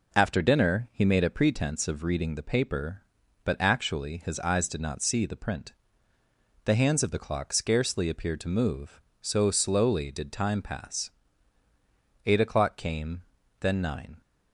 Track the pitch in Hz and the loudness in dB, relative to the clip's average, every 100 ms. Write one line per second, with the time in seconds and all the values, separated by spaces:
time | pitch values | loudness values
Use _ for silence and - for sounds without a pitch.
0 | _ 101 98 95 82 147 90 98 120 - | _ 2 4 4 4 4 4 2 -4 0
1 | 98 95 85 - 151 123 73 78 - 76 | 4 4 2 2 2 2 -4 -4 -4 -4
2 | 85 87 80 76 - 120 135 71 76 98 | -2 0 -2 -4 -2 -2 -2 -4 -6 -10
3 | _ _ _ _ - 85 95 120 - 76 | _ _ _ _ -4 2 2 2 -2 -4
4 | 71 82 - 80 85 90 85 73 80 69 | -6 -8 -8 -6 0 0 -2 -4 -6 -4
5 | - 120 98 - - 82 - _ _ _ | -2 -2 -2 -4 -6 -6 -10 _ _ _
6 | _ _ _ _ _ _ - 110 135 151 | _ _ _ _ _ _ 0 2 4 2
7 | 101 - - 71 67 - - 117 123 - | -2 -4 -6 -6 -4 -4 0 0 0 -2
8 | 85 80 85 76 85 95 120 67 73 - | -2 -2 -4 -4 -2 0 0 -2 -10 -18
9 | _ _ - 104 104 - - 98 120 92 | _ _ -4 2 2 2 0 2 2 0
10 | 71 69 71 - 101 104 - 76 - - | -4 -8 -10 -4 -2 -2 -4 -12 -8 -10
11 | - _ _ _ _ _ _ _ _ _ | -10 _ _ _ _ _ _ _ _ _
12 | _ _ - 101 110 110 104 - 82 80 | _ _ 2 4 4 4 2 0 -6 -4
13 | 78 87 - _ _ _ 95 95 85 69 | -6 -8 -12 _ _ _ 0 0 0 -4
14 | - 78 _ _ _ | -10 -18 _ _ _